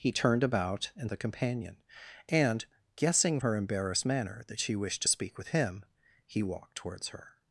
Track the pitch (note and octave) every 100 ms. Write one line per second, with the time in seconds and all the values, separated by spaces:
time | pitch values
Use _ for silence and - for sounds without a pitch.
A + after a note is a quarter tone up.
0 | C3 - B2+ A#2+ C3 A2 F2+ G2+ - G#3
1 | A2+ G2 A2 - B2+ B2 F2+ F#2+ _ -
2 | - - - D#3+ C3+ A2+ - _ _ -
3 | D#3 E3+ F3 D3 B2 G#2+ G2+ G2+ F#2+ F2+
4 | C3 C3+ G2 G#2+ - - - G#2 G2+ -
5 | - - F#2+ - - E3 A2 F#2+ - _
6 | _ _ _ G#2+ G2 F2+ - - F2+ F2+
7 | - - - _ _